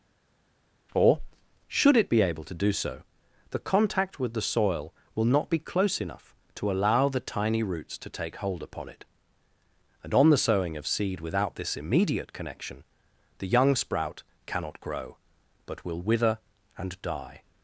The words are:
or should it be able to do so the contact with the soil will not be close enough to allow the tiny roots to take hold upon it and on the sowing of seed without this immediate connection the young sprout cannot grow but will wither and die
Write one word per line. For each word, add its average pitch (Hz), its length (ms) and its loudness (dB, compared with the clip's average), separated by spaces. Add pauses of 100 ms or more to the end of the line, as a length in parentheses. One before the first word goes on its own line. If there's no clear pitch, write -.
(920)
or 107 260 6 (480)
should - 280 4
it 214 140 4
be 113 120 4
able 80 220 0
to - 100 -10
do 98 180 2
so 65 300 -6 (480)
the 123 100 -4
contact 196 600 0
with 120 140 -2
the 113 80 -2
soil 87 520 0 (220)
will 113 80 2
not 131 260 2
be 165 80 2
close - 420 -2
enough 80 340 -8 (220)
to 104 140 -2
allow 107 380 2
the 135 120 -2
tiny 110 420 -2
roots 87 360 -6
to - 120 -14
take 85 260 -8
hold 92 260 -4
upon 69 260 -10
it - 160 -18 (1000)
and 120 120 -4
on 143 160 8
the 147 80 6
sowing 92 400 0
of 73 100 -8
seed 95 320 -4
without 90 360 -2
this - 200 -8
immediate 107 560 0
connection - 520 -10 (540)
the 95 100 -6
young 131 280 4
sprout 80 480 -4 (220)
cannot 82 340 -6
grow 71 380 -8 (480)
but - 180 -10
will 87 160 -4
wither 113 380 2 (400)
and 92 240 -6
die 71 400 -8 (220)